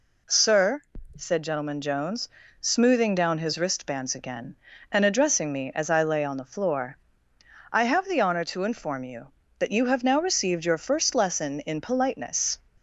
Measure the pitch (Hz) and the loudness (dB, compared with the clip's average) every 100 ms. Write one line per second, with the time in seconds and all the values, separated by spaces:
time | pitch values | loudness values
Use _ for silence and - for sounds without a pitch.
0 | _ _ _ - - 208 190 285 _ - | _ _ _ 0 4 6 4 0 _ -16
1 | - - - 165 160 151 147 147 143 143 | -16 -18 -2 -2 -2 -4 -4 -4 -2 -2
2 | 156 233 - - - _ - - 247 247 | -4 -6 -10 -14 -20 _ -2 4 4 4
3 | 226 185 170 160 160 151 185 - - 135 | 2 2 2 0 -2 -2 -2 -2 -4 -6
4 | 127 127 - 123 131 - - - - 208 | -6 -8 -8 -10 -12 -16 -20 -20 -2 2
5 | 202 208 302 - 151 139 131 - 156 160 | 4 4 2 2 -2 -4 -4 -4 2 2
6 | 160 156 143 135 127 - 190 143 123 - | 4 0 0 -4 -8 -4 -2 -2 -4 -12
7 | _ _ _ _ _ - - 214 233 330 | _ _ _ _ _ -20 -4 0 2 2
8 | 381 330 190 175 165 185 202 240 156 135 | 2 0 2 0 -2 -4 -4 -4 -6 -6
9 | 127 117 - _ _ _ 180 208 247 254 | -8 -14 -18 _ _ _ 0 2 2 2
10 | 254 277 370 - 190 170 170 165 - 302 | 4 2 2 0 0 0 0 0 0 0
11 | - 240 190 - 151 143 - 156 - 254 | 2 2 0 0 -4 -4 -4 -6 -2 0
12 | 262 - 123 - - - _ _ | 0 -2 -6 -4 -4 -4 _ _